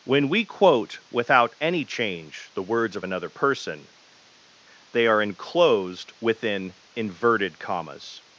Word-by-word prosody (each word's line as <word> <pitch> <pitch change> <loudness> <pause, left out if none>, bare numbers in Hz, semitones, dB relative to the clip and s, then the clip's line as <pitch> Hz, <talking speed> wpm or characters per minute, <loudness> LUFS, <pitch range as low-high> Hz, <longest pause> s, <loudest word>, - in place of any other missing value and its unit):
When 140 +2 +2
we 220 +5 +3
quote - - +3
without 120 0 +4
any 165 +3 0
change 85 - -6
the - - -4
words 115 +3 -1
of 100 -2 -7
another 95 -1 -6
person, - - -3 1.0
they 115 -1 +3
are 110 -1 +5
enclosed 100 - 0
within 105 -5 -2 0.2
inverted 105 -4 0
commas. - - -9
110 Hz, 120 wpm, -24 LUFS, 95-120 Hz, 1.0 s, are